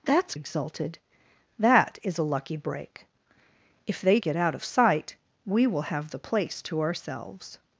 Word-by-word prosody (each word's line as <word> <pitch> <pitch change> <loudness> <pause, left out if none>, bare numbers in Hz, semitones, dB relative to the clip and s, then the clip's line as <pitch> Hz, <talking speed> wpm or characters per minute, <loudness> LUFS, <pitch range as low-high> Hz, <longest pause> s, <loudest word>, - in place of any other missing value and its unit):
"That's 350 +6 +3
exulted; - - -6 0.6
"that 230 +2 +6
is 190 -5 -3
a 165 - +1
lucky 145 +1 -3
break. 150 - -8 0.8
If 210 - -4
they 195 +4 +6
get 155 -8 -2
out 170 -1 +1
of - - -10
sight 225 -11 +3 0.3
we 225 +6 +3
will 150 -9 -2
have 150 +1 -5
the - - -8
place 210 -7 -2
to 160 -3 -4
ourselves." 160 +2 -6
175 Hz, 155 wpm, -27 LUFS, 155-225 Hz, 0.8 s, that